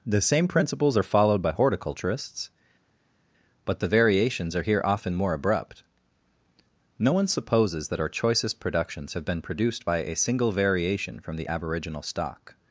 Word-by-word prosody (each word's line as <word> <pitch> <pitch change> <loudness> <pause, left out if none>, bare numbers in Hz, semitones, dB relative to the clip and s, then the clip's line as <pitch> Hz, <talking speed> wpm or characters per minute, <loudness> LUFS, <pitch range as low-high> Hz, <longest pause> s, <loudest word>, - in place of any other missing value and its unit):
The 105 -3 +1
same 150 - +4
principles 145 -6 +2
are 100 - +4
followed 105 -1 +4
by - - +1
horticulturists; - - -2 1.1
but - - -3
the - - -1
variations 105 -5 +3
are 90 - -1
here 105 -2 +2
often 100 -2 0
more 95 -2 0
abrupt. 75 - -2 1.1
No - - +3
one 195 +2 +2
supposes 105 - +1
that - - -4
our 80 - 0
choicest 115 +4 0
productions 70 -1 -4
have 85 -4 -7
been 85 -3 -3
produced 115 +5 -3
by 85 -1 0
a 80 -1 -5
single 120 -2 +2
variation 100 -1 0
from 80 0 -9
the 80 - -7
aboriginal 80 -2 -5
stock. - - -7
100 Hz, 155 wpm, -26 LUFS, 85-115 Hz, 1.1 s, same